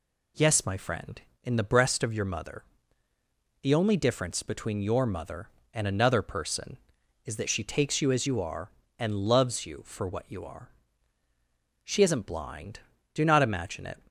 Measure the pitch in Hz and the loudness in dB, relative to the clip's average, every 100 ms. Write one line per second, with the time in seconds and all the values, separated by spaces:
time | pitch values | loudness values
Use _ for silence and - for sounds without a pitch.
0 | _ _ _ - 151 - - 95 - 82 | _ _ _ 2 4 4 0 -6 -6 -8
1 | - - _ _ 127 117 104 123 127 - | -8 -16 _ _ -2 -2 4 4 4 2
2 | 120 107 98 82 78 - _ _ _ _ | -2 -2 -2 -4 -8 -14 _ _ _ _
3 | _ _ _ _ _ _ 135 147 202 202 | _ _ _ _ _ _ 2 4 4 4
4 | 123 - 87 - - 110 113 104 101 120 | 2 0 -6 -6 -6 -6 -4 -2 2 2
5 | 127 87 80 82 - _ _ 113 101 98 | 2 -2 -6 -12 -14 _ _ -6 -2 4
6 | 123 120 - - - - - - _ _ | 4 4 0 -6 -4 -6 -8 -16 _ _
7 | _ _ - 110 - - 107 - 143 - | _ _ -12 -6 -4 -4 -2 -2 0 0
8 | 139 127 139 120 85 82 85 _ _ _ | 0 0 0 -2 -2 -8 -10 _ _ _
9 | 113 101 101 123 127 - 85 69 - - | -4 -2 4 4 4 -2 -10 -14 -16 -8
10 | 95 85 - 92 80 - - _ _ _ | -6 -6 -10 -12 -10 -14 -20 _ _ _
11 | _ _ _ _ _ _ _ _ - - | _ _ _ _ _ _ _ _ -4 4
12 | 190 147 95 82 71 78 92 - _ _ | 4 4 -2 -8 -8 -12 -14 -16 _ _
13 | _ - 156 151 127 90 85 - 92 - | _ 0 4 6 4 0 -6 -10 -12 -14
14 | _ | _